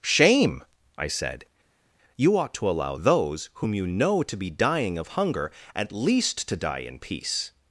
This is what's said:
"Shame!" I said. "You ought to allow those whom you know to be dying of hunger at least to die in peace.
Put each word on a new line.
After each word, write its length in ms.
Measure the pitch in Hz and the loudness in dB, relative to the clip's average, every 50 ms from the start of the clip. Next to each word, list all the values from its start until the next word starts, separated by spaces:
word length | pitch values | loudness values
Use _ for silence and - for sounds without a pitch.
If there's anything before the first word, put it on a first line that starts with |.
| - | 0
"Shame!" 600 | - - - 151 185 247 285 233 87 67 67 - _ _ _ _ _ _ | 0 4 6 6 6 8 6 4 2 0 -4 -14 _ _ _ _ _ _
I 100 | - 76 | -6 -6
said. 360 | 73 - - - 64 64 60 - _ _ _ _ _ _ _ _ _ _ _ _ _ _ - | -4 -4 -4 -4 -6 -6 -10 -16 _ _ _ _ _ _ _ _ _ _ _ _ _ _ 2
"You 180 | 123 175 208 | 4 4 4
ought 160 | 196 151 120 - | 4 0 -2 -4
to 120 | - 113 98 | -2 0 0
allow 300 | 87 80 71 69 69 | 2 0 -2 -2 -4
those 560 | 71 82 127 175 147 90 73 76 78 - - _ | 2 4 4 4 4 2 0 -4 -6 -10 -14 _
whom 180 | - - 110 104 | -4 -2 -2 0
you 120 | 101 92 | 0 -2
know 380 | 90 90 98 135 185 208 185 147 | -2 0 0 2 2 2 0 -2
to 140 | - - | -2 -4
be 120 | 98 92 90 | -6 -6 -8
dying 480 | 78 - 110 135 165 160 123 95 85 | 0 2 2 2 2 0 -2 -2 -2
of 220 | 82 82 - - - | -4 -6 -6 -2 -2
hunger 320 | 202 185 95 80 73 76 - - - - - | 0 0 0 -2 -4 -6 -8 -16 -20 -8 -4
at 160 | - 104 - | -4 -4 -4
least 560 | - 104 123 190 247 254 - - - - - | -4 -2 2 2 2 2 2 0 -4 -6 -6
to 80 | - 101 | -6 -4
die 240 | 85 85 78 69 65 | -2 -2 -4 -4 -4
in 200 | 62 60 65 64 | -8 -10 -12 -14
peace. 520 | - - 92 71 - - - - - - _ _ _ _ | -8 -8 -8 -6 -6 -6 -4 -4 -6 -8 _ _ _ _